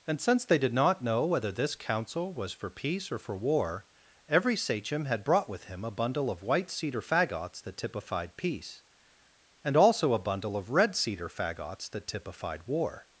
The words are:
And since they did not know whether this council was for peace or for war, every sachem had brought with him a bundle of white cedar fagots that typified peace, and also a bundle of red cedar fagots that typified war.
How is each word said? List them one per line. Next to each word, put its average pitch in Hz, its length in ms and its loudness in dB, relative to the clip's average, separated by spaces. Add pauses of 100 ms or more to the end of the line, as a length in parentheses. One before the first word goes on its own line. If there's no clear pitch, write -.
And 156 120 0
since 240 260 4
they 165 120 6
did 131 160 2
not 147 300 4
know 117 220 2
whether 131 260 0
this 127 240 -2
council 165 580 -2
was 101 200 -4
for - 160 -8
peace 175 420 -6
or 120 80 -4
for 101 180 -6
war, 98 480 0 (420)
every 196 280 4
sachem 147 500 -2
had 117 180 0
brought 180 260 2
with 95 160 -8
him 92 200 -8
a 117 60 -4
bundle 123 400 -2
of 87 100 -6
white 143 280 0
cedar 123 320 -4
fagots 98 600 -2
that 92 160 -12
typified 92 580 -6
peace, - 480 -6 (800)
and 143 140 2
also 165 360 6
a 110 60 4
bundle 98 380 -2
of 98 140 -6
red 185 240 4
cedar 87 340 -2
fagots 85 640 -6
that - 160 -6
typified 90 600 -8
war. 139 400 -4 (120)